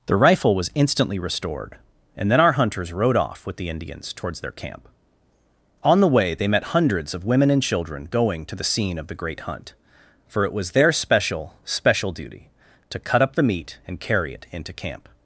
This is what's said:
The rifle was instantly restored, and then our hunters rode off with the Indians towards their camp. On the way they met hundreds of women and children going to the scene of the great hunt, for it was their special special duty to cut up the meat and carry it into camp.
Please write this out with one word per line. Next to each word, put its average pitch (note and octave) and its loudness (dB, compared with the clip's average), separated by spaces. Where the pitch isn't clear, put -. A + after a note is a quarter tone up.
The F2+ 4
rifle G#2+ 4
was F2+ -2
instantly C#3+ 0
restored, D#2 -6
and G2+ 0
then C3 6
our E3 4
hunters G2+ -2
rode A2+ 2
off - -2
with G2 -8
the F2 -6
Indians D#2+ -10
towards F2 -8
their - -8
camp. - -14
On E3 6
the G3 6
way G#2 4
they G2+ -2
met G#2 2
hundreds G#2+ 0
of F2+ -8
women C3+ 4
and C#3 4
children D#2 -2
going G2+ 0
to - -10
the - -8
scene F#2 -2
of D2+ -8
the E2+ -10
great E2 -8
hunt, - -12
for G#2 0
it G2 -2
was F#2+ -4
their D3 4
special G2+ -2
special - 0
duty D2 -14
to - -8
cut - 2
up C3+ 2
the D#3+ 4
meat F#2 0
and F2+ -8
carry E2+ -2
it - -18
into E2 -10
camp. - -12